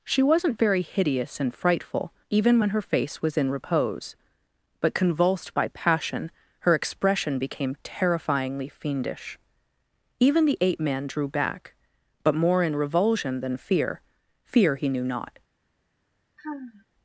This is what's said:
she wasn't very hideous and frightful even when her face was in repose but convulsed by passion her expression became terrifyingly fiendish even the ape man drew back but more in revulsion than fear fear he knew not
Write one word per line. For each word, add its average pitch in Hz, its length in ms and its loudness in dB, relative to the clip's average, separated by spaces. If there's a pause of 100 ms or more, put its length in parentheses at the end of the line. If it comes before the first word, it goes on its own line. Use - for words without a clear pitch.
she - 200 0
wasn't 302 360 2
very 202 220 2
hideous 143 580 -2
and 131 140 0
frightful - 600 -2 (160)
even 214 300 4
when 208 120 2
her 208 120 -2
face - 400 -2
was 156 140 -2
in 135 140 0
repose 135 640 -2 (640)
but 160 140 0
convulsed 180 600 0
by 127 140 0
passion 160 600 -2 (300)
her 170 140 4
expression 160 640 -2
became 139 440 -4
terrifyingly 139 840 -2
fiendish - 720 -6 (800)
even 285 260 4
the 285 160 2
ape 180 200 2
man 139 260 -2
drew 143 220 -4
back - 460 -4 (480)
but 151 120 4
more 175 280 2
in 156 120 0
revulsion 147 680 0
than 127 160 -4
fear 131 440 -2 (440)
fear 165 320 4
he 139 120 -2
knew 127 160 -2
not 127 340 -6 (1700)